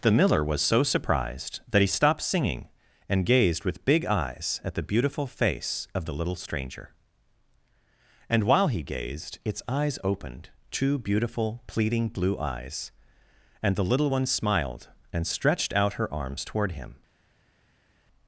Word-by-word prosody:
The - - +5
miller 75 - +5
was 75 -1 0
so 115 +3 +5
surprised 70 - -1
that 100 -4 +5
he 100 - +6
stopped 150 +9 +3
singing 145 - -1 0.4
and 95 -2 +1
gazed 90 -10 +4
with 90 - -4
big 155 +5 +5
eyes 70 -12 -1
at - - -5
the - - -3
beautiful 140 +6 0
face - - -1
of - - -3
the 85 - -5
little 85 +5 -3
stranger. 75 -7 -7 1.3
And 115 -3 +3
while 135 - +6
he 110 - -1
gazed 75 +1 -7
its 105 - -3
eyes 145 +2 -1
opened 95 -11 -4 0.2
two 140 +1 +1
beautiful, 110 +1 -2
pleading 115 +1 0
blue 95 -2 -1
eyes, 65 +1 -5 0.7
and 100 -3 +2
the 100 - 0
little 135 +8 +2
one 130 -1 +1
smiled 85 - 0 0.2
and 85 -1 -2
stretched - - +1
out 100 0 +2
her 110 -6 -3
arms 70 -2 -5
toward 105 -4 -2
him. 70 -5 -12
100 Hz, 150 wpm, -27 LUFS, 80-120 Hz, 1.3 s, he